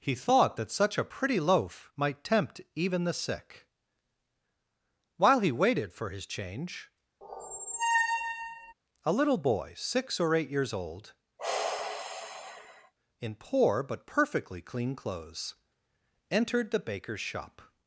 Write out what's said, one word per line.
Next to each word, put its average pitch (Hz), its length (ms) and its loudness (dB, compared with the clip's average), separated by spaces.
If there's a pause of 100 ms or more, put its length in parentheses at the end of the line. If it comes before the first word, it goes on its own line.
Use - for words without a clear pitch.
He 135 140 -2
thought 240 420 4
that 110 160 -4
such - 260 2
a 127 60 0
pretty - 380 0
loaf 147 560 2
might 143 260 -2
tempt 202 380 0 (120)
even 175 300 0
the 175 80 0
sick. - 560 -8 (1500)
While 240 220 8
he 180 120 4
waited 147 400 2
for 107 180 -6
his 95 160 -8
change, 107 640 -8 (2250)
a 160 80 2
little 269 240 2
boy 117 400 0
six - 420 -4
or 160 160 2
eight 151 160 0
years 139 220 -2
old, 90 420 -8 (2000)
in 110 160 -8
poor 196 480 4
but 123 240 -8
perfectly 151 520 0
clean 123 360 -4
clothes, 85 580 -8 (760)
entered 226 400 2
the 214 80 0
baker's 101 400 -6
shop. - 420 -10 (240)